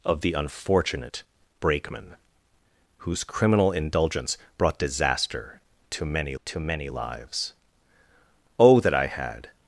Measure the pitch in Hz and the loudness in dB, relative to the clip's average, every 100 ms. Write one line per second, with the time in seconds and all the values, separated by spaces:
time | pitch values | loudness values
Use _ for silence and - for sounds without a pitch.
0 | - 80 87 78 73 - - 95 - 71 | 0 0 0 0 -4 -8 2 2 2 -6
1 | 60 - - _ _ _ 82 73 - 57 | -10 -14 -16 _ _ _ 0 0 -4 -14
2 | 52 - _ _ _ _ _ _ _ _ | -16 -20 _ _ _ _ _ _ _ _
3 | 85 90 - - 110 107 98 87 90 85 | -6 -6 -6 0 4 4 4 0 -2 0
4 | 80 - 64 - - - 85 - 69 65 | 0 -2 -6 -10 -12 0 0 0 -6 0
5 | 73 64 - 60 55 - _ _ _ - | 0 0 -4 -6 -12 -20 _ _ _ -8
6 | 78 76 71 67 - - 78 80 71 60 | -4 -4 -4 -8 -10 -8 -6 -6 -6 -8
7 | 58 58 60 - - _ _ _ _ _ | -8 -10 -10 -8 -10 _ _ _ _ _
8 | _ _ _ _ _ - 120 127 101 71 | _ _ _ _ _ 6 8 8 6 2
9 | 67 - 64 57 - _ | 0 -4 -8 -10 -18 _